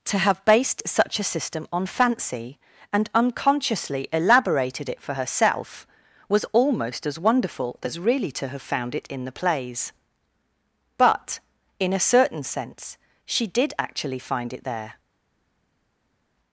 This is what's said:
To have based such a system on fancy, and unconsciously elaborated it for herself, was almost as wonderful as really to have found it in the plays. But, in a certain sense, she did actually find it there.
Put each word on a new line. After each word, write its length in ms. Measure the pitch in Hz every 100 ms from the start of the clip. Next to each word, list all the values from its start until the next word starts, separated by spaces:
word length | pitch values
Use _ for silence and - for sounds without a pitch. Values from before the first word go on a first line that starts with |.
To 120 | - 196
have 260 | 185 185
based 420 | - 220 262 - -
such 320 | - - -
a 40 |
system 440 | 202 165 - 160 151
on 140 | 180
fancy, 720 | 185 - 247 233 - 120 117 143 _ _ -
and 180 | 208 214
unconsciously 960 | 233 247 240 277 285 - 202 - 135 139
elaborated 760 | 160 175 247 202 147 127 - 147
it 120 | -
for 120 | -
herself, 760 | 135 127 - 214 - - - - _ _ _ _
was 160 | 202 -
almost 520 | 233 277 196 120 123
as 140 | 151 143
wonderful 600 | 190 254 202 - 123 -
as 160 | 123 160
really 320 | 190 269 175
to 160 | - 131
have 120 | 135
found 340 | - 135 123
it 120 | 139 -
in 160 | 135
the 60 | 127
plays. 640 | - 180 151 123 120 - _ _ _ _ _ _ _ _ _ _ -
But, 420 | 254 - - - _ _ _ _
in 140 | 185
a 80 | 185
certain 420 | - 247 - 156
sense, 560 | 139 - 117 - - - _ _
she 220 | - - 220
did 280 | 226 269 -
actually 400 | 127 - 143 131
find 340 | - 127 123
it 140 | 127
there. 300 | 131 113 110 - _ _ _ _ _ _ _ _ _ _ _ _ _ _ _